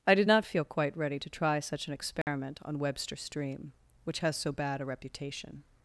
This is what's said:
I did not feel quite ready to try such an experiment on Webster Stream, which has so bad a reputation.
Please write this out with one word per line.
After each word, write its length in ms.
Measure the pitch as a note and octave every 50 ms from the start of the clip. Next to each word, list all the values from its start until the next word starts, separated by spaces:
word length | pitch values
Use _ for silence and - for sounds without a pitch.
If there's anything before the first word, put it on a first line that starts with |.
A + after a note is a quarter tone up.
| _
I 80 | G3 G3
did 120 | F#3+ G#3
not 200 | G#3 A3 A3 G#3+
feel 180 | - - F3 D3
quite 320 | - - - D3+ C#3+ -
ready 240 | E3 D#3 C#3+ C#3+
to 120 | C#3+ - D#3+
try 300 | - - E3+ D#3 D3+ D3
such 280 | C#3+ - D#3 C#3+ -
an 60 | - C#3+
experiment 640 | - - - - - D#3+ D3+ C#3+ C#3 C3+ C3+ D3 - -
on 140 | - D3+
Webster 380 | C#3+ D3 C#3+ C3+ - - - -
Stream, 560 | - - - - D3 C#3+ C3+ C3+ - - D3 - _ _ _ _ _ _
which 160 | E3 D#3 -
has 180 | F3 D#3+ D3
so 140 | - - D#3
bad 320 | C#3 - D3 C#3 C#3 C#3
a 40 | C#3
reputation. 800 | C3+ B2+ - - C3 - - D3 C#3 - - - - - C#3+ - _ _ _